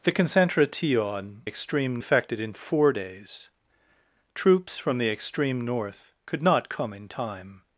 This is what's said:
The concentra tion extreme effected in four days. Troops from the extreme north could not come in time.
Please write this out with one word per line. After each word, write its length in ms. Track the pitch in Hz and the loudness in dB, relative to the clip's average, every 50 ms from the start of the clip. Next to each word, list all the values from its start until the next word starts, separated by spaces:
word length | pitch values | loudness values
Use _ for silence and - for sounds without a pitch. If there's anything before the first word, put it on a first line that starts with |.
| - | 0
The 80 | 180 | 0
concentra 600 | 180 - 180 160 - 190 185 170 - 165 147 143 - | 2 2 2 4 6 4 4 4 4 2 2 2 2
tion 680 | - 175 151 127 113 107 101 104 98 95 101 104 107 - | -2 0 2 2 2 2 0 -4 -6 -8 -10 -14 -10 -12
extreme 560 | 107 - - - - - 143 135 127 123 | -8 -4 -4 -4 -2 -2 -2 0 0 -2
effected 420 | 120 - - 143 127 - - 120 107 | -6 0 2 2 2 2 0 -6 -6
in 140 | 110 110 101 | -6 -8 -8
four 400 | - - - 170 151 151 143 127 | -12 -6 -2 2 4 4 4 4
days. 560 | 104 95 92 92 98 104 - - - - _ _ _ _ _ _ _ _ _ _ _ _ _ _ _ _ _ _ | 2 -6 -8 -12 -16 -16 -16 -16 -16 -16 _ _ _ _ _ _ _ _ _ _ _ _ _ _ _ _ _ _
Troops 420 | - - 190 185 185 180 - - | 2 4 6 6 6 2 -6 -12
from 220 | - - 151 131 123 | -6 -4 -2 -2 0
the 100 | 120 110 | 0 0
extreme 560 | 107 - - - - - 143 135 131 123 120 | 0 0 -4 -4 -2 -2 -2 0 -2 -4 -4
north 480 | 120 123 120 107 101 - - - _ _ _ _ | -4 -4 -4 -4 -6 -10 -16 -20 _ _ _ _
could 160 | - - 139 156 | -8 -6 0 2
not 260 | 185 165 127 - - | 4 4 2 0 -4
come 240 | - - 139 107 101 | -6 -6 -6 -6 -6
in 160 | 101 104 101 | -12 -14 -12
time. 520 | - - 123 110 101 92 92 98 98 95 _ _ _ | -8 -8 -6 -6 -8 -10 -14 -18 -20 -20 _ _ _